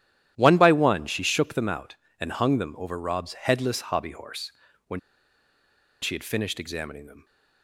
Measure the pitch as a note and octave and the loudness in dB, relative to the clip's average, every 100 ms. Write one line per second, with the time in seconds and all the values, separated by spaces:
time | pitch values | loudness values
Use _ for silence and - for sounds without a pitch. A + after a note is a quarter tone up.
0 | _ _ _ - C3 F3 E3+ D3+ D3 F2+ | _ _ _ 4 6 8 8 8 4 4
1 | D2 - F2+ - D3 - A2 D2 C2+ - | -2 -6 -2 0 0 0 -2 -4 -10 -20
2 | _ _ E2 - B2 C3+ D#2+ - F2+ F2 | _ _ -10 0 2 2 -2 -8 -10 -6
3 | F2 F2+ F2 - - B2+ B2+ A#2+ - F2 | -4 -4 -6 -6 0 0 0 -6 -2 -4
4 | E2+ - D2 - - _ _ _ _ F2+ | -4 -14 -14 -14 -14 _ _ _ _ -12
5 | _ _ _ _ _ _ _ _ _ _ | _ _ _ _ _ _ _ _ _ _
6 | - E2 - A2 G2+ - D#2+ E2 D2+ C#2+ | -8 -8 -6 -4 -4 -8 -10 -10 -10 -12
7 | C#2+ - _ _ _ _ | -18 -20 _ _ _ _